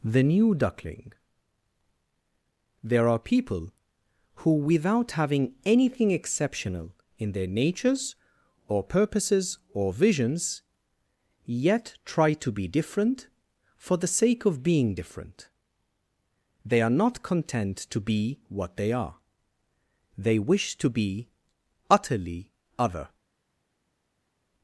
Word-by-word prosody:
THE 125 +4 +3
NEW 200 +9 +5
DUCKLING - - -5 1.7
There 115 +1 +3
are 115 -1 +3
people 110 - -1 0.7
who, 160 - +2
without 170 +10 +2
having 140 -5 0
anything 235 0 +4
exceptional 100 - -3 0.2
in 105 -3 -5
their 95 -2 -3
natures 250 - 0 0.5
or 105 -1 +1
purposes 195 - +1 0.2
or 100 -1 -1
visions, 170 - +1 0.8
yet 170 - 0
try 160 -2 +3
to 150 -2 -4
be 100 -5 -4
different 205 - -1 0.5
for 180 - -1
the 180 +1 -2
sake 225 +6 +3
of 160 -11 +1
being 140 - +2
different. 90 -1 -13 1.1
They 120 -1 +3
are 115 +2 +2
not 235 - +1
content 120 - -3
to 115 - -3
be 110 +5 -2
what 100 -3 -7
they 105 +1 -2
are; 120 -2 -4 1.0
they 110 +2 +2
wish 185 - +1
to 145 - +2
be 110 -1 -3 0.6
"utterly 85 +1 +2 0.3
other." - - -2
145 Hz, 105 wpm, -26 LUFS, -, 1.7 s, NEW